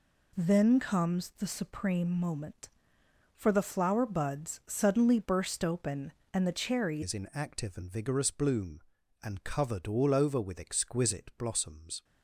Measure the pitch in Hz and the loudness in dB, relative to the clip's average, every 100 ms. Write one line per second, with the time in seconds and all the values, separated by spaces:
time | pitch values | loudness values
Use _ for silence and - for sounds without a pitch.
0 | _ _ _ - 170 202 220 254 - 190 | _ _ _ -2 4 6 8 6 4 0
1 | 170 175 - _ 190 - - - 196 175 | 2 0 -4 _ -6 -6 -8 -4 -2 0
2 | 175 175 175 147 151 - - _ _ _ | 0 0 -2 -4 -8 -14 -20 _ _ _
3 | _ _ _ _ 220 202 - - 180 214 | _ _ _ _ 4 4 0 -2 0 2
4 | 247 170 143 143 160 - - - 208 202 | 0 0 -2 -4 -10 -14 -10 2 2 6
5 | 240 233 - 185 190 - 170 175 143 143 | 4 4 2 0 0 -2 -2 -2 -6 -6
6 | 147 _ _ 190 180 170 - 247 190 151 | -8 _ _ 0 0 -2 -2 0 0 -2
7 | 95 104 95 143 147 - 107 - 90 107 | -4 -6 -6 -6 -8 -6 -8 -8 -8 -6
8 | 113 131 131 - 143 120 92 76 - _ | -2 0 0 0 0 0 -4 -12 -20 _
9 | _ _ 110 98 - - 135 101 104 110 | _ _ -10 -8 -4 -2 0 -2 -2 2
10 | 143 135 147 135 95 90 82 - - 120 | 4 4 2 0 -4 -8 -6 -4 -2 0
11 | 117 85 - _ 117 - - 78 80 - | 0 -2 -12 _ -4 -4 -6 -12 -14 -14
12 | _ _ | _ _